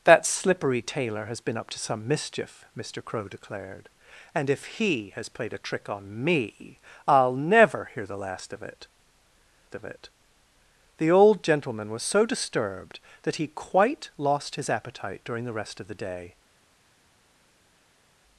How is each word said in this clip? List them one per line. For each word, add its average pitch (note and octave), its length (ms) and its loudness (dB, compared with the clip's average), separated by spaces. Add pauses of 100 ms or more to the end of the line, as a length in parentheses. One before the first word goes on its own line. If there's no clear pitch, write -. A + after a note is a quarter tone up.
"That - 220 8
slippery D3 560 0
tailor A2 440 -4
has A2+ 160 -8
been A2+ 160 -4
up A2 120 -8
to - 100 -12
some A2 280 -6
mischief," - 680 -6
Mister A#2 300 -10
Crow G#2+ 240 -6
declared. G2 600 -14 (460)
"And C#3+ 160 -2
if C3+ 160 -2
he C#3 440 -2
has A2+ 200 -12
played A2+ 240 -8
a G2 60 -10
trick - 300 -8
on G#2 340 -8
me C#3 560 -2 (280)
I'll C3 280 6
never D#3 500 6
hear G#2 220 -8
the G2 100 -8
last F#2+ 340 -8
of G2+ 120 -12
it - 240 -16 (880)
of G2+ 120 -12
it." - 240 -14 (880)
The D#3+ 140 2
old G3 300 8
gentleman A#2 500 -2
was A2+ 120 -8
so G#3 220 2
disturbed G2+ 760 -4 (240)
that D#3 140 -4
he D3+ 100 -2
quite - 720 0
lost C#3+ 400 0
his - 120 -6
appetite A2+ 540 -6
during A#2 220 -6
the A#2+ 100 -6
rest G#2+ 240 -8
of G2+ 80 -12
the G#2 80 -12
day. F2+ 400 -10 (2000)